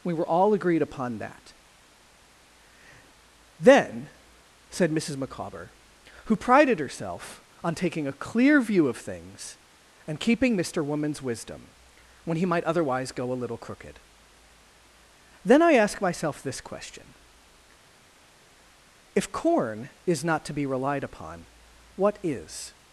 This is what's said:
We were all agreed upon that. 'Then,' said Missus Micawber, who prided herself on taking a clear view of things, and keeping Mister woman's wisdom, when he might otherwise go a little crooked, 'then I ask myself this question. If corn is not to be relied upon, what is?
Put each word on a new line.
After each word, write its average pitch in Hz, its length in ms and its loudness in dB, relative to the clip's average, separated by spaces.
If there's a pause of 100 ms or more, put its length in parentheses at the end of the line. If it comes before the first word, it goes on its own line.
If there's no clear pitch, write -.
We 175 100 -2
were 165 140 -2
all 185 260 4
agreed 175 280 2
upon 123 380 -6
that. - 340 -14 (2000)
'Then,' 156 500 6 (600)
said 170 220 0
Missus 156 260 -4
Micawber, 98 560 -12 (520)
who 220 100 2
prided 254 440 6
herself - 640 -10 (180)
on 170 120 -2
taking 156 340 -4
a - 140 -8
clear 269 400 4
view 196 260 4
of 113 80 -2
things, 92 600 -14 (480)
and 151 120 -8
keeping 233 380 2
Mister 170 260 -2
woman's 151 400 -4
wisdom, 117 500 -10 (520)
when 165 140 -4
he 180 80 0
might 170 180 0
otherwise 139 480 -2
go 127 200 -6
a 127 60 -4
little 117 200 -8
crooked, - 420 -16 (1400)
'then 262 180 8
I 339 120 6
ask 208 260 4
myself 175 420 -2
this 131 200 -8
question. - 520 -16 (2000)
If - 180 -2
corn 131 580 -2 (180)
is 160 160 -2
not 160 220 -2
to 151 80 -10
be 143 120 -2
relied 135 380 -4
upon, 85 440 -14 (460)
what 208 300 0
is? 113 500 -8 (180)